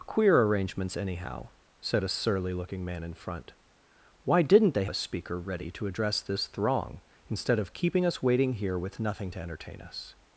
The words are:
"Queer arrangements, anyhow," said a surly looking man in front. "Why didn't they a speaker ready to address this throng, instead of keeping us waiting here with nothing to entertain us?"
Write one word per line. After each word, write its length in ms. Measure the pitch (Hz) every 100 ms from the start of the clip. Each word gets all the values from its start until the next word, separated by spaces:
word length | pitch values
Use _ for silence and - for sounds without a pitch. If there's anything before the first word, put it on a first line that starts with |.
"Queer 360 | - - 214 156
arrangements, 560 | 107 104 95 - 92 -
anyhow," 520 | 95 87 85 62 - _ _ _
said 240 | - 110
a 60 | 92
surly 440 | - 117 98 92
looking 300 | 90 87 95
man 200 | 90 87
in 100 | 85
front. 400 | 85 - 85 - - _ _ _ _ _ _
"Why 180 | - 170
didn't 320 | 147 208 208
they 120 | 104 98
a 40 |
speaker 460 | 90 - 92 - 87
ready 320 | 90 90 85
to 140 | - 101
address 340 | 92 107 -
this 260 | - 98 -
throng, 540 | - 107 131 - - _ _ -
instead 320 | 107 - 113
of 140 | 98
keeping 320 | - 175 180
us 180 | 180 -
waiting 300 | 127 123 131
here 260 | 110 98 92
with 200 | 92 -
nothing 320 | 107 101 95
to 80 | 90
entertain 420 | 85 82 - 90
us?" 340 | - - - - _